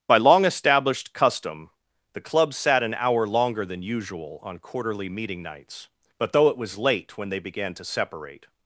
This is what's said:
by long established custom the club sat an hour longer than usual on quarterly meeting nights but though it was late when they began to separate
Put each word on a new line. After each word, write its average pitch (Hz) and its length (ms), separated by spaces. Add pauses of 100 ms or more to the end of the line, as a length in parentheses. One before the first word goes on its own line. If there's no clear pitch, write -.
by 120 100
long 151 280
established 139 680
custom 78 560 (440)
the 98 80
club 156 320
sat 131 300
an 113 100
hour 120 320
longer 110 400
than 90 160
usual 92 600
on 92 160
quarterly 110 480
meeting 95 340
nights 76 460 (300)
but - 160
though 151 160
it 120 80
was 107 200
late 110 400
when 101 120
they 95 100
began 92 360
to 92 100
separate 78 640 (180)